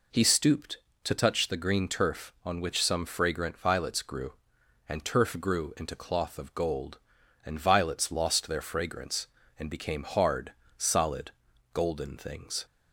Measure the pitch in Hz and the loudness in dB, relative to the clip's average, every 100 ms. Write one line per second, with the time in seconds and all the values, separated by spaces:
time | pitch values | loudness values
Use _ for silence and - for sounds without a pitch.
0 | _ - 113 - 147 147 - - _ _ | _ 4 6 6 4 2 -2 -14 _ _
1 | - 104 113 - - 87 87 98 92 - | -4 2 2 2 -2 -2 0 2 0 2
2 | 90 76 - _ 90 87 87 - - 87 | 0 0 -14 _ -6 -4 -2 0 0 0
3 | 85 - 87 82 82 - 90 92 76 - | -2 0 0 2 -4 0 2 2 0 -6
4 | - 67 65 - _ _ _ _ - 78 | -6 -6 -8 -10 _ _ _ _ -8 -8
5 | - 127 113 - 95 90 76 - 80 82 | 0 2 2 -2 -2 -2 -2 -8 -10 -10
6 | - 87 80 - 71 - 85 69 67 - | -4 -2 -2 -8 -12 -2 0 0 -6 -14
7 | _ _ _ _ - 78 90 98 82 - | _ _ _ _ -10 0 6 6 4 -2
8 | - 80 82 - - 78 - 80 87 - | -4 0 2 0 0 -6 -4 -4 -4 -8
9 | - - - _ _ - 78 80 - 76 | -8 -8 -8 _ _ -10 -8 -6 -6 -6
10 | 71 - 87 65 65 - _ _ - 92 | -2 2 4 2 -6 -20 _ _ 2 2
11 | 80 65 - _ _ _ _ - 85 73 | 2 -2 -10 _ _ _ _ -2 0 -2
12 | 71 - - 73 - - - _ _ | -8 -10 -12 -12 -8 -8 -8 _ _